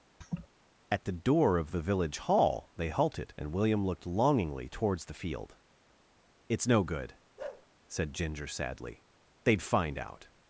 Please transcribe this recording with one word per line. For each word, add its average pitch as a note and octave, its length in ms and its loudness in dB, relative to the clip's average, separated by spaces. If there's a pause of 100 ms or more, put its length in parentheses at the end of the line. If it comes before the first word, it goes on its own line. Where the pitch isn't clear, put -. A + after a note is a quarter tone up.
(880)
At G2+ 140 0
the F#2+ 100 -4
door A#2 460 4
of D2+ 140 -2
the E2+ 100 -2
Village E2+ 380 0
Hall E3 580 2
they E2 120 -2
halted, C#3 500 -2
and D2+ 160 -4
William G#2 320 2
looked F2+ 180 -4
longingly F2+ 640 0
towards G2 360 -2
the D2+ 100 -12
field. C2+ 420 -8 (880)
"It's A2+ 200 -2
no A2+ 160 6
good," D2 340 -6 (680)
said D2+ 260 -4
Ginger D2+ 340 -4
sadly, B1 560 -8 (400)
"they'd G#2+ 200 2
find D#2+ 360 0
out." A1+ 300 -10 (220)